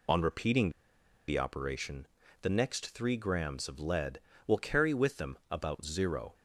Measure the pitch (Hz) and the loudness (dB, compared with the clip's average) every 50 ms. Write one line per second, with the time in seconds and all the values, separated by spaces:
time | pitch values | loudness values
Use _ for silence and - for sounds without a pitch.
0 | _ - - 87 80 80 - - - 117 120 131 110 87 - _ _ _ _ _ | _ 4 4 4 4 2 0 2 0 2 4 4 4 2 0 _ _ _ _ _
1 | _ _ _ _ _ - 73 67 65 65 - - 67 67 67 - - - 71 67 | _ _ _ _ _ -2 0 0 0 0 -4 -4 -4 -4 -4 -4 -6 -8 -8 -12
2 | 65 _ _ _ _ - - _ - 95 95 107 127 - - - - - - - | -12 _ _ _ _ -20 -20 _ -2 0 2 2 2 0 -2 -8 -8 -10 -8 -4
3 | 120 123 123 113 110 98 92 87 78 73 69 67 - - 67 71 76 80 90 82 | -2 -2 -2 0 0 0 2 2 0 -2 -4 -6 -8 -8 -8 -6 -2 0 0 0
4 | 73 67 65 - _ _ - - _ - 107 104 - - - 143 156 160 147 123 | 0 -2 -6 -10 _ _ -20 -12 _ 2 2 2 2 0 2 2 4 4 2 2
5 | 131 139 - - - 69 64 - _ _ 87 82 80 78 76 - - 78 78 90 | 0 0 0 -4 -6 -6 -8 -12 _ _ -6 -4 -2 -4 -4 -6 -6 -6 0 0
6 | 95 90 78 65 55 - - _ | 0 0 0 -2 -6 -10 -14 _